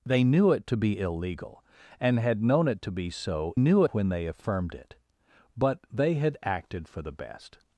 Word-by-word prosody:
They 125 Hz, -1 st, +3 dB
knew 165 Hz, +11 st, +6 dB
it -, -, 0 dB
to 125 Hz, -, -1 dB
be 105 Hz, -1 st, 0 dB
illegal, 90 Hz, -2 st, -6 dB, 0.4 s
and 125 Hz, -1 st, +2 dB
had 115 Hz, -2 st, 0 dB
known 145 Hz, +7 st, +4 dB
it 110 Hz, -9 st, -2 dB
to 105 Hz, -, -7 dB
be 90 Hz, -1 st, -6 dB
so 80 Hz, -1 st, -5 dB
knew 165 Hz, +10 st, +6 dB
when 100 Hz, -4 st, +1 dB
they 85 Hz, -2 st, -3 dB
affirmed 90 Hz, 0 st, -5 dB
it. -, -, -19 dB, 0.6 s
But 135 Hz, -1 st, +1 dB
they 155 Hz, +5 st, +1 dB
had 150 Hz, -1 st, -1 dB
acted 90 Hz, -4 st, -6 dB
for -, -, -11 dB
the -, -, -11 dB
best. -, -, -15 dB
110 Hz, 195 wpm, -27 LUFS, 90-135 Hz, 0.6 s, knew